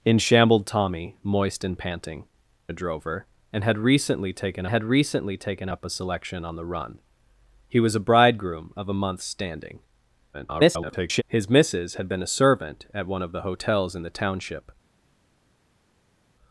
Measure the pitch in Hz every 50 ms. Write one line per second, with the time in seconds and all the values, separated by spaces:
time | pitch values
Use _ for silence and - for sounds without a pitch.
0 | _ 113 113 110 - - 120 117 117 113 117 107 98 - - 107 101 95 87 80
1 | 85 101 - _ _ 101 101 101 98 98 - - - 95 90 - - 90 87 87
2 | - - 80 69 - _ _ _ _ _ _ _ _ - 85 82 90 87 80 78
3 | - 82 82 85 - _ _ _ _ _ - 110 101 - 98 104 107 123 139 143
4 | - - 131 - 98 92 92 - - 98 90 - 92 92 117 113 110 110 127 143
5 | 147 - - 135 76 101 95 92 - 107 98 90 92 95 87 - - 90 - -
6 | 92 92 87 85 - - 98 90 82 85 82 82 82 87 87 82 67 58 - -
7 | _ _ _ _ _ _ _ _ _ _ _ _ _ _ - 120 113 113 104 110
8 | 95 117 117 117 120 123 120 101 98 90 82 80 82 82 - - 98 95 98 98
9 | 98 95 92 90 - - - - 101 90 80 82 - - - - _ _ _ _
10 | _ _ _ _ _ _ - 73 71 - 71 78 151 170 - - - 76 - 95
11 | 90 82 - - - _ - 117 101 107 123 147 160 - - 90 85 87 - -
12 | 98 92 98 92 90 - - - 135 139 131 - 92 76 73 _ - _ - 104
13 | 92 90 98 92 90 85 90 87 87 98 92 - - - 110 101 95 90 87 90
14 | 82 82 _ - 110 98 95 95 - - 82 71 _ - _ _ _ _ _ _
15 | _ _ _ _ _ _ _ _ _ _ _ _ _ _ _ _ _ _ _ _
16 | _ _ _ _ _ _ _ _ _ _